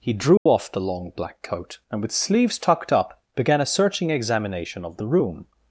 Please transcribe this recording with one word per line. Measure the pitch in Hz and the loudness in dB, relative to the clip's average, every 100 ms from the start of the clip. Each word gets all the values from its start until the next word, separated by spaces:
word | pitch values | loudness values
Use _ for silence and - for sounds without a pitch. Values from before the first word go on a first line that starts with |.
He | - | -2
drew | 104 131 196 156 | 0 4 6 6
off | 113 - | 4 2
the | 101 | -6
long | 95 90 87 | -4 -6 -8
black | - 85 - | -8 -10 -10
coat | - 87 90 - _ | -8 -8 -8 -18 _
and | 107 | -6
with | 110 | -4
sleeves | - - 214 240 - | -4 0 2 2 0
tucked | - 165 - | 0 0 2
up | 117 - - _ | 0 0 -8 _
began | - 127 147 | -2 0 2
a | 139 | 2
searching | - 196 - 170 | 2 0 0 -2
examination | 151 113 113 104 90 82 - | -2 0 -2 -2 -6 -8 -8
of | 87 82 | -10 -8
the | |
room. | 107 170 113 73 - _ _ | 0 2 0 -4 -16 _ _